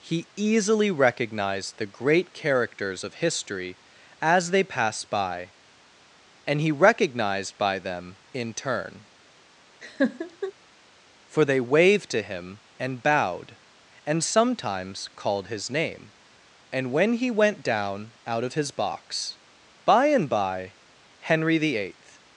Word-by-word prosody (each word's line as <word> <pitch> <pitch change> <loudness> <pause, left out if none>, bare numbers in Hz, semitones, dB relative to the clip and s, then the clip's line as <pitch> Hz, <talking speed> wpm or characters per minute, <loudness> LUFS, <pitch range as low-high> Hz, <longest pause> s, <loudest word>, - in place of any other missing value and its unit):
He 165 0 -5
easily 215 0 +3
recognized 110 - 0
the - - -4
great 145 - +1
characters 115 - -1
of - - -11
history 105 - -3 0.4
as 175 +2 +4
they 195 +1 +4
passed 110 - -3
by, 90 -2 -3 1.0
and 145 0 +1
he 155 +1 +2
recognized 120 - +3
by 100 -2 +1
them 90 0 -9 0.2
in 120 -5 -6
turn; - - -5 2.2
for 155 - +3
they 135 -2 +2
waved 165 - +5
to - - 0
him 95 0 -11 0.2
and 130 -1 -5
bowed 150 -1 +1 0.5
and 155 +2 0
sometimes 105 - 0
called 100 -2 -4
his 105 -4 -6
name, - - -4 0.6
and 130 -1 -3
when 190 - +3
he 250 +2 0
went 210 -8 +3
down 105 -1 -3
out 115 0 -3
of 125 0 -5
his 145 -3 -2
box, 380 +1 -4 0.5
by - - +7
and 275 - +3
by, 95 -2 -2 0.4
Henry 160 0 +2
the 155 -1 +1
Eighth. - - -8
130 Hz, 125 wpm, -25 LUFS, 100-165 Hz, 2.2 s, by